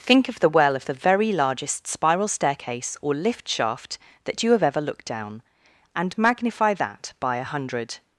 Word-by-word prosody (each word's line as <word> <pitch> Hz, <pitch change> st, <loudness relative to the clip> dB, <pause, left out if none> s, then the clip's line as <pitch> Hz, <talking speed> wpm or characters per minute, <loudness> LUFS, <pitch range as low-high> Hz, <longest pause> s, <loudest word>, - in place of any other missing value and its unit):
Think 255 Hz, 0 st, +7 dB
of 255 Hz, -, -8 dB
the -, -, +5 dB
well 150 Hz, -3 st, +5 dB
of 135 Hz, -, -7 dB
the 145 Hz, -, -3 dB
very 195 Hz, +9 st, +3 dB
largest 140 Hz, -2 st, -1 dB
spiral 175 Hz, +7 st, +1 dB
staircase 130 Hz, -6 st, -2 dB
or 145 Hz, 0 st, -1 dB
lift 225 Hz, +12 st, -2 dB
shaft -, -, -2 dB, 0.3 s
that -, -, -4 dB
you 230 Hz, +1 st, +3 dB
have 235 Hz, -, +5 dB
ever 145 Hz, +2 st, +2 dB
looked 150 Hz, -, -7 dB
down, 110 Hz, 0 st, -8 dB, 0.5 s
and 180 Hz, +4 st, -3 dB
magnify 230 Hz, -2 st, +3 dB
that -, -, -5 dB
by 125 Hz, -2 st, -1 dB
a 125 Hz, -, -4 dB
hundred. 130 Hz, -5 st, -6 dB
150 Hz, 185 wpm, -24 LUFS, 130-215 Hz, 0.5 s, Think